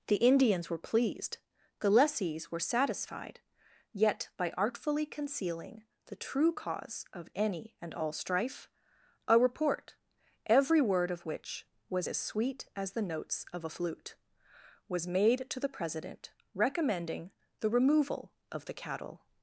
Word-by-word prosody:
The 210 Hz, -, +5 dB
Indians 240 Hz, -8 st, +5 dB
were 170 Hz, -, -1 dB
pleased, 225 Hz, +8 st, 0 dB, 0.4 s
the 205 Hz, -, +2 dB
lessees 205 Hz, -, +4 dB
were 170 Hz, -, -3 dB
satisfied, 245 Hz, +10 st, -1 dB, 0.5 s
yet 215 Hz, 0 st, +2 dB
by 180 Hz, -3 st, -1 dB
artfully 250 Hz, +9 st, 0 dB
concealing 225 Hz, -, -5 dB, 0.2 s
the -, -, -10 dB
true 305 Hz, +5 st, +2 dB
cause -, -, -6 dB
of 170 Hz, -3 st, -10 dB
any 215 Hz, +2 st, -2 dB
and 170 Hz, -2 st, -9 dB
all 155 Hz, -2 st, -2 dB
strife, 185 Hz, -, -2 dB, 0.6 s
a 230 Hz, +1 st, +8 dB
report, 255 Hz, +5 st, +1 dB, 0.5 s
every 275 Hz, +8 st, +6 dB
word 180 Hz, -7 st, +2 dB
of 175 Hz, -1 st, -6 dB
which 160 Hz, -, -6 dB, 0.2 s
was 185 Hz, -1 st, -1 dB
as -, -, -2 dB
sweet 250 Hz, +5 st, -2 dB
as 195 Hz, -1 st, -4 dB
the 230 Hz, -, -2 dB
notes 165 Hz, -6 st, -3 dB
of 175 Hz, -2 st, -7 dB
a -, -, -2 dB
flute, 170 Hz, +1 st, -6 dB, 0.7 s
was 180 Hz, -2 st, -2 dB
made 225 Hz, +8 st, +3 dB
to 255 Hz, -, -3 dB
the 280 Hz, -, -1 dB
President, 165 Hz, -, -7 dB, 0.2 s
recommending 180 Hz, -, 0 dB, 0.3 s
the 215 Hz, -, +1 dB
removal 275 Hz, +5 st, +3 dB, 0.2 s
of -, -, -7 dB
the -, -, -7 dB
cattle. -, -, -8 dB
215 Hz, 140 wpm, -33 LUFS, 175-260 Hz, 0.7 s, a